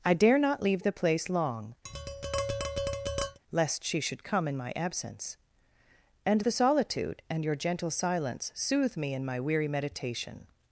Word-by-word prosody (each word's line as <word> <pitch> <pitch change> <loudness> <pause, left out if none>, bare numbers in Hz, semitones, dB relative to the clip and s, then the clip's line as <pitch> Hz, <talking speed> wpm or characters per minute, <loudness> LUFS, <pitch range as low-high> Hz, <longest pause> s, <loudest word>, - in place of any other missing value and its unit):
I 180 0 +6
dare 225 - +8
not 285 -4 +2
leave 195 -2 +3
the 205 - +2
place 165 -1 +1
long, 125 -11 -2 1.8
lest 165 -3 +1
she 165 - 0
should 135 -1 -3
come 190 -8 +1
in 140 - -3
my 125 -1 -5
absence. 170 +1 -4 0.9
And 210 +2 +5
the 230 +3 +2
solitude 255 +2 +2
and 160 -1 -2
your 155 -1 0
gentle 170 +3 -2
silence 170 -6 -1
soothe 270 -6 +1
me 145 -4 -3
in 135 0 -4
my 125 -1 -3
weary 155 +3 +1
meditation. 140 -4 -4
165 Hz, 150 wpm, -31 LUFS, 140-200 Hz, 1.8 s, dare